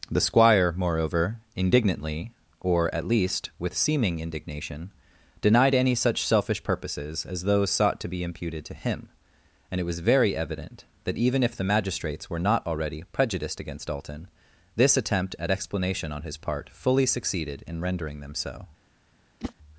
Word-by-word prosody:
The - - +1
Squire, 105 -7 +6
moreover, 85 +4 0
indignantly, 95 - +1 0.3
or, 85 -2 +1
at 85 -1 -3
least, 95 -2 +1
with 90 +1 -4
seeming 120 - +2
indignation, 80 +1 -7 0.5
denied 120 +6 +6
any 130 0 +4
such 120 - +2
selfish - - +2
purposes 75 +3 -3
as 90 -1 -5
those 100 0 +3
sought - - +3
to - - -5
be 90 0 -4
imputed 85 -2 -6
to - - -10
him; - - -4 0.6
and 90 -1 -1
it - - -2
was 85 0 -3
very 85 - +4
evident, - - -7 0.2
that - - -2
even 125 +2 +2
if 120 -1 +1
the 95 - -4
magistrates 95 -6 -1
were 85 - -4
not 105 +6 +2
already 80 -1 -3
prejudiced 95 - -1
against - - -9
Dalton, 75 +3 -8 0.5
this 130 +5 +6
attempt 95 -6 0
at 85 +3 -2
explanation 95 -2 -2
on 75 0 -7
his 75 -2 -7
part - - -6
fully 130 +1 +2
succeeded 90 - -1
in 85 0 -7
rendering 85 -5 -4
them 70 +1 -13
so. - - -5
90 Hz, 160 wpm, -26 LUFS, 80-105 Hz, 0.6 s, Squire